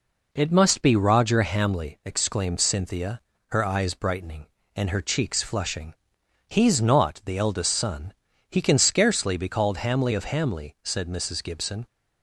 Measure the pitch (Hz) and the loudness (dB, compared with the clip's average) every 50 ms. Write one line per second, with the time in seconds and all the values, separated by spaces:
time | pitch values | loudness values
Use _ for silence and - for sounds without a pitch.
0 | _ _ _ _ _ _ _ - 147 160 175 185 190 180 - - - 143 117 104 | _ _ _ _ _ _ _ -2 0 2 4 4 4 4 2 4 4 4 4 6
1 | 95 101 107 120 120 107 117 113 107 87 90 104 104 101 98 85 80 73 - _ | 4 4 4 4 4 4 4 2 2 2 0 0 0 0 0 -2 -4 -8 -10 _
2 | _ 98 - - - - - 110 95 90 90 - - - - 101 92 - - 87 | _ -8 -4 -4 -4 -2 -2 -2 -2 -2 -2 0 0 0 0 -2 -4 -4 -6 -6
3 | 87 98 120 - _ _ _ _ _ _ - 110 107 98 95 98 95 92 90 _ | -4 -6 -6 -10 _ _ _ _ _ _ -2 0 0 0 0 0 0 -2 -4 _
4 | - 95 92 95 90 82 76 76 73 _ _ _ _ _ _ - 104 90 87 98 | -4 -4 -4 -4 -8 -12 -12 -14 -16 _ _ _ _ _ _ -4 -2 0 -2 -2
5 | - - - - 113 - - - - - - 104 90 - - 85 78 80 - _ | -2 -2 -2 -2 -2 -2 -2 -6 -4 -4 -4 -4 -4 -4 -6 -8 -10 -14 -18 _
6 | _ _ _ _ _ _ _ _ _ _ - 190 233 240 185 120 113 113 131 147 | _ _ _ _ _ _ _ _ _ _ 2 4 4 4 4 4 4 4 4 4
7 | 101 76 - - _ 95 92 92 107 110 95 90 85 - - - - 107 85 73 | 4 2 -2 -8 _ -6 -2 0 -2 -2 -2 -2 -2 -2 -2 -2 -2 -4 -4 -6
8 | 78 98 - _ _ _ _ _ _ _ - 185 - - 156 127 - - - - | -10 -14 -16 _ _ _ _ _ _ _ -4 0 2 4 4 4 4 2 4 4
9 | 202 233 196 - - 101 92 85 95 90 - 117 107 104 101 - - 120 127 135 | 2 2 2 0 -2 -2 -2 -2 -4 -4 0 0 0 0 0 -2 -2 -2 0 0
10 | 127 123 110 98 - - 135 151 165 135 92 78 76 76 _ _ _ - - 98 | 0 0 -2 -2 -4 -4 -4 -2 -2 -2 -4 -6 -8 -14 _ _ _ -6 -4 -4
11 | 90 85 90 87 - - 85 78 - 87 85 80 - - 98 107 123 _ _ _ | -4 -4 -4 -6 -6 -6 -8 -8 -8 -8 -8 -6 -6 -6 -6 -8 -10 _ _ _
12 | _ _ _ _ | _ _ _ _